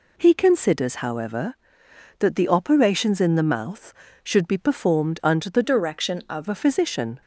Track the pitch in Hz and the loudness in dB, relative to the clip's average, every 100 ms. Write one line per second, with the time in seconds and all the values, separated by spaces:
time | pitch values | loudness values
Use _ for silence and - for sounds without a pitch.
0 | _ _ 339 330 370 359 - - 127 - | _ _ 4 4 4 4 2 0 -2 -4
1 | 123 117 113 113 185 - _ _ _ - | -6 -6 -4 -4 -6 -8 _ _ _ -20
2 | - _ 202 - 175 180 - 302 220 185 | -20 _ 0 2 2 2 4 4 4 2
3 | 220 190 180 165 156 117 120 214 - - | -2 0 2 2 0 -2 -4 -12 -18 -20
4 | - _ - 202 175 190 285 - 185 156 | -20 _ -2 -2 0 -2 -2 -2 0 0
5 | 156 160 156 160 185 240 240 262 165 156 | -2 -2 0 0 0 -2 0 -2 -2 -6
6 | - 180 - 156 170 202 285 262 349 - | -8 -8 -10 -10 -8 -2 -2 0 -4 -4
7 | 117 123 | -6 -8